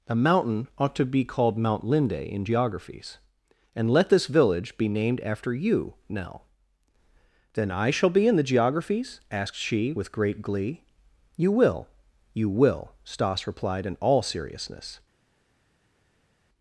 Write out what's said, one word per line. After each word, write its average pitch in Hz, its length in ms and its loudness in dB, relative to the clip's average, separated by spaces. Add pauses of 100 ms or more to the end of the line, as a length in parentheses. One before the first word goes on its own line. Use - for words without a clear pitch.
"A 117 80 -4
mountain 120 520 2 (100)
ought 139 180 0
to 147 100 2
be 131 180 0
called 117 340 0
Mount 113 260 0
Linde 131 280 2
in 85 340 -6
geographies; 113 760 -4 (560)
and 113 160 0
let 165 180 4
this 185 180 6
village 113 500 2
be 110 120 0
named 110 320 0
after 107 320 -6
you, 160 420 -2 (140)
Nell." 92 380 -8 (1080)
"Then 104 160 0
I 104 200 0
shall 180 200 2
be 202 160 4
in 233 100 4
the 147 60 4
geographies?" 139 800 0 (100)
asked 98 260 -6
she 120 380 -2
with 101 180 -6
great 104 300 -2
glee. 101 420 -4 (520)
"You 180 160 2
will, 190 360 2 (460)
you 107 160 0
will," 104 420 2 (120)
Stas 95 420 -4
replied 95 400 -4
in 92 140 -6
all 127 220 2
seriousness. - 800 -10 (1600)